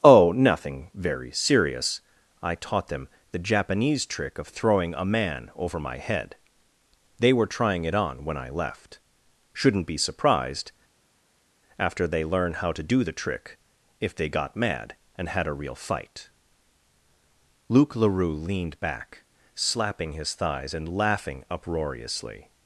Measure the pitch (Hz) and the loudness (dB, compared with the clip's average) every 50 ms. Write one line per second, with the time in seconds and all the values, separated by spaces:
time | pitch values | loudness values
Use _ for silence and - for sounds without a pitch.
0 | - 143 131 107 87 85 92 123 131 127 87 - - 73 69 67 - - - 98 | 12 12 12 12 10 8 6 4 4 4 4 2 -4 -10 -10 -10 -12 -14 -12 -4
1 | 87 78 67 64 64 62 - - - - 147 120 85 71 64 62 64 - - - | -2 -2 -2 -2 -8 -8 -6 -4 0 4 4 4 4 2 0 -2 -4 -4 -6 -6
2 | _ _ _ _ _ _ _ _ - 85 85 - - - 117 98 - - 80 67 | _ _ _ _ _ _ _ _ -6 -6 -4 -6 -6 -2 -2 -2 -2 -2 -8 -8
3 | 67 - _ _ _ _ - 87 87 104 110 104 95 - 95 104 117 147 151 127 | -8 -12 _ _ _ _ -8 -6 0 2 2 2 2 0 0 0 2 0 0 -2
4 | - - - - 76 - _ - 82 - - - - 113 104 95 87 85 82 67 | -2 -6 -6 -8 -8 -8 _ -10 -12 -12 -10 0 2 4 4 4 2 0 -4 -4
5 | 92 95 107 113 107 85 73 64 58 - - - 90 85 - 82 73 65 62 69 | -2 0 0 0 0 -2 -4 -6 -10 -14 -8 -6 -6 -4 -4 -6 -6 -6 -8 -8
6 | - - 110 80 53 50 - _ _ _ _ _ _ _ _ _ _ _ _ _ | -6 -4 -4 -4 -4 -8 -14 _ _ _ _ _ _ _ _ _ _ _ _ _
7 | _ _ _ - 117 123 131 120 110 98 - - 120 107 95 87 82 82 87 104 | _ _ _ 2 4 4 4 4 2 0 0 -2 0 0 0 0 -2 0 0 0
8 | 101 76 65 62 71 78 78 69 65 64 69 85 80 60 - - - - - - | 0 -2 -4 -8 -8 -6 -6 -6 -8 -6 -6 -4 -4 -4 -6 -12 -20 -20 -20 -20
9 | _ _ _ _ _ _ _ _ _ _ _ - - 139 101 98 85 - 78 73 | _ _ _ _ _ _ _ _ _ _ _ 2 2 2 2 2 -2 -2 -4 -4
10 | - - 76 - - 147 117 71 64 64 71 - - - _ _ _ _ _ _ | -4 -4 -4 0 2 2 4 2 0 -4 -8 -10 -12 -14 _ _ _ _ _ _
11 | _ _ _ _ _ _ _ _ _ _ _ _ _ _ _ - 98 90 - - | _ _ _ _ _ _ _ _ _ _ _ _ _ _ _ -4 -4 -4 0 -2
12 | 90 80 82 80 80 80 92 92 90 87 80 - 92 87 80 - 78 78 120 131 | -2 0 0 -2 0 0 0 0 0 0 -2 -4 -4 -4 -4 -4 -2 0 2 2
13 | 117 80 78 - - - 64 - _ - - _ _ _ _ _ _ _ _ _ | 2 0 -4 -6 -6 -6 -6 -8 _ -18 -20 _ _ _ _ _ _ _ _ _
14 | 110 92 - - 82 76 73 80 71 71 _ 104 120 110 76 58 53 - - _ | -6 -6 -4 -4 -4 -2 -2 -4 -4 -4 _ -4 -2 -2 -2 -4 -8 -14 -18 _
15 | _ _ _ - 92 - - 98 80 78 73 71 73 67 65 - - - 87 69 | _ _ _ -8 -8 -4 -2 -2 -2 -2 -4 -6 -6 -8 -10 -10 -6 -6 -6 -6
16 | - _ _ - - - _ _ _ _ _ _ _ _ _ _ _ _ _ _ | -6 _ _ -20 -20 -20 _ _ _ _ _ _ _ _ _ _ _ _ _ _
17 | _ _ _ _ _ _ _ _ _ _ _ _ _ _ 113 131 151 147 - 117 | _ _ _ _ _ _ _ _ _ _ _ _ _ _ 6 6 6 6 2 2
18 | 110 104 95 92 90 82 78 76 80 90 101 92 87 82 73 _ - 80 69 58 | 2 2 4 2 0 0 0 -4 -4 -4 -4 -4 -4 -6 -6 _ -6 -6 -6 -8
19 | - _ - - _ _ _ _ _ _ _ - - - - 120 110 104 98 - | -12 _ -18 -20 _ _ _ _ _ _ _ -6 -4 -2 -2 -2 -2 -4 -4 -6
20 | 87 80 73 78 76 - - - 98 82 71 67 69 67 - 82 78 82 87 98 | -6 -6 -6 -8 -8 -8 -4 -2 -2 -2 -2 -4 -6 -8 -8 -6 -6 -4 -2 0
21 | 104 107 104 98 - - 69 65 - _ 90 87 - 85 85 80 78 71 65 58 | 0 0 0 -2 -4 -10 -10 -10 -10 _ -10 -8 -6 -4 -2 -2 -2 -4 -6 -8
22 | 58 60 - - - 55 53 53 - _ _ _ _ | -8 -8 -8 -8 -8 -10 -14 -14 -20 _ _ _ _